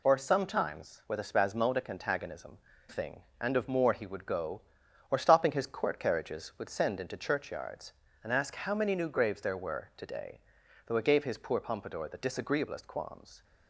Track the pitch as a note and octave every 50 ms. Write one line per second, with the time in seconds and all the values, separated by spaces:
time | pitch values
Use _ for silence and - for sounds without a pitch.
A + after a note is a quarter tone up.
0 | _ C3+ C3+ C3 - - F#3+ G3+ G3 - A3 G#3+ - D2 D2 E2 - - - -
1 | _ _ A2 G#2 G2+ - - A2 G2 G2+ G2 A#2 A2+ B2 B2+ C3 - - G2+ F2+
2 | - A#2+ F#2+ F2 F2 E2+ D2+ C#2+ - - B1+ - _ _ - _ _ - - A#2
3 | F2 D2 E2 F2 - _ _ _ A#2 B2 C3+ C3 G#2+ - C3 C3 B2+ A#2+ G#2+ -
4 | A2 F#2 F#2+ F#2 - - G2 F2 E2 D#2 F#2 G#2+ _ _ _ _ _ _ _ -
5 | _ _ - - - - D#3+ E3 - D#3 - C#3+ C3 - - - - - - -
6 | - A2 F2 E2 D2+ - E2 D#2+ E2+ - _ - A2+ - - - E3+ C3 G2+ F2+
7 | F#2 - G#2 F#2 - - D3 C#3+ - - - D2 B1+ G1+ G1+ - - - _ _
8 | _ _ _ _ - A2 A#2+ C3+ C#3+ - - - - F#3+ G#3 G#3+ G#3+ G3+ G3 F3+
9 | E3+ D#3+ C3+ C3 A#2+ G#2+ G2 - - G#2 F#2+ F#2 F#2 E2 D2+ B1+ - - _ -
10 | F#2+ - - A1 G1+ G1+ - - _ _ _ _ _ _ - - _ - A#2 A2+
11 | A2 D3 D3 C#3+ - C3+ G#2+ - - - B2 G#2 - - A2+ G#2 - - F#2 E2
12 | D#2 D2 - - - - - - A#2+ - C#3+ D3+ C3+ - - - - - - -
13 | D#2 - - - - - - - _ _ _ _ _